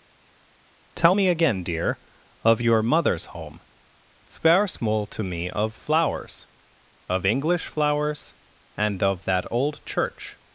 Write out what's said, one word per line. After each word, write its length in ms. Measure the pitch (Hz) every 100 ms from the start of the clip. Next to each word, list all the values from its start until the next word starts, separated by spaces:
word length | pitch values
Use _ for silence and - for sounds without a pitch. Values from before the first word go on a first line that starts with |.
| _ _ _ _ _ _ _ _ _
Tell 200 | - 165
me 160 | 208 190
again, 360 | 165 156 95
dear, 340 | 87 82 92 135 _ _ _ _
of 160 | 113 113
your 220 | 117 113
mother's 440 | 113 156 131 85 -
home; 340 | 87 78 - _ _ _ _ _ _ _
spare 400 | - 160 180 202
small 400 | - 110 110 104
to 160 | -
me 280 | 98 85 87
of 240 | - 110
flowers, 760 | - - 156 160 - - - - _ _ _ _ _ -
of 180 | 92 95
English 400 | 123 151 175 -
flowers, 680 | - 147 147 147 151 - - _ _ _ -
and 240 | 107 98
of 240 | 98 92 -
that 200 | 92 -
old 320 | 120 143 147 -
church." 520 | - 175 - - - _